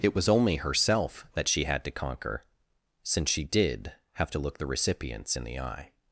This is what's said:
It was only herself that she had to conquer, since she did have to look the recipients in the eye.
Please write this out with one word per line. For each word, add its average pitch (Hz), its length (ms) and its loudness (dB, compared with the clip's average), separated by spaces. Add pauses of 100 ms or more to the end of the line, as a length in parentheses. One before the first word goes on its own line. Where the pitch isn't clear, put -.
It 101 140 2
was 92 120 4
only 107 280 6
herself 76 760 0
that 76 140 0
she 73 180 2
had 71 180 -2
to 71 80 -4
conquer, 64 520 -6 (600)
since - 260 0
she 78 140 0
did 69 500 0 (220)
have - 160 -2
to - 80 -4
look 71 200 -4
the 76 80 -4
recipients 65 720 -2
in 62 100 -4
the 58 140 -8
eye. 65 320 -8 (220)